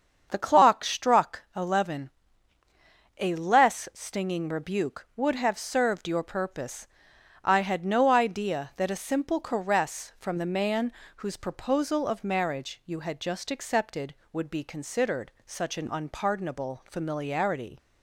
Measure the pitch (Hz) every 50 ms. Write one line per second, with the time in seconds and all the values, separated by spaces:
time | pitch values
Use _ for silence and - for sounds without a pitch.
0 | _ _ _ _ _ _ - 196 - - 294 302 277 240 214 - - - - -
1 | - 247 240 214 170 - - - _ _ _ 196 180 175 190 196 196 175 156 139
2 | 139 131 _ _ _ _ _ _ _ _ _ _ _ _ _ _ _ _ _ _
3 | _ _ _ - 202 185 170 160 165 180 226 269 269 226 - - - - _ -
4 | - - - 202 190 185 180 170 165 156 160 156 151 - 190 208 170 135 _ -
5 | - _ _ - 254 294 277 254 254 226 208 - - - - 262 247 233 208 -
6 | _ 170 165 170 165 - - 190 185 185 _ - 127 123 - - - _ _ _
7 | _ _ _ _ _ _ _ - _ - 190 196 196 190 190 175 170 190 208 233
8 | 262 269 254 240 233 220 175 202 208 202 170 143 139 139 _ - 185 185 196 -
9 | - - 269 277 277 - 330 320 - - 262 208 180 190 202 190 156 - - -
10 | - - _ - - 196 175 175 170 175 180 190 202 208 214 220 233 240 - -
11 | - - _ - - 202 - - - 185 - - - - 262 294 294 - 302 302
12 | 285 - 220 196 - 196 190 185 185 165 143 135 131 - - _ _ - 170 160
13 | 151 175 151 - - 180 180 - - - 277 - - - - 220 214 - - 156
14 | 139 135 - _ _ _ - 160 160 151 - 156 143 - - 156 139 - - 233
15 | 254 233 165 131 107 - _ _ _ - - - 180 165 - 165 160 - - 156
16 | 156 143 - - - 202 208 190 190 156 135 - 135 131 131 131 _ - - 180
17 | 160 156 151 147 147 143 139 156 185 202 175 135 120 104 - - _ _ _ _